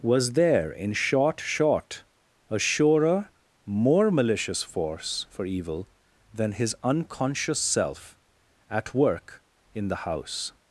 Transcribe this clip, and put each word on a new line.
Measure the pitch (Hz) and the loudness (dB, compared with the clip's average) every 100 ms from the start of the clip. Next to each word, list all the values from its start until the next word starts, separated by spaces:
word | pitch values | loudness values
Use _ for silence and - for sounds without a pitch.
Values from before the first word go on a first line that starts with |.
Was | 117 127 123 | 4 2 4
there, | 123 170 120 80 | 2 4 4 2
in | - 101 | -4 -4
short | 104 - 139 147 - | -2 0 2 2 0
short, | - - 151 104 - - - _ _ _ _ | -6 0 2 2 -2 -18 -18 _ _ _ _
a | 107 | -2
surer, | - - 151 156 156 190 208 _ _ _ - | -2 2 4 4 4 0 -4 _ _ _ -4
more | 101 120 170 214 | 0 4 4 4
malicious | 165 117 101 - 90 | 4 2 0 -2 -6
force | - 98 80 78 - - - | -6 -4 -4 -6 -8 -8 -10
for | - | -8
evil | 95 95 82 80 - _ _ _ _ | -4 -4 -4 -8 -8 _ _ _ _
than | 107 107 | -4 -4
his | 101 113 - | 0 -4 0
unconscious | 123 151 160 - 131 139 - 151 | 0 0 -2 -4 -2 -2 -4 -2
self, | - 113 78 67 - - _ _ _ _ _ | 0 0 0 -4 -16 -20 _ _ _ _ _
at | 107 - | -6 -2
work | 123 139 82 - - _ _ _ | 2 2 2 -8 -20 _ _ _
in | 110 98 | -6 -4
the | 90 | -4
house? | 95 78 - - - _ _ | -4 -6 -6 -10 -10 _ _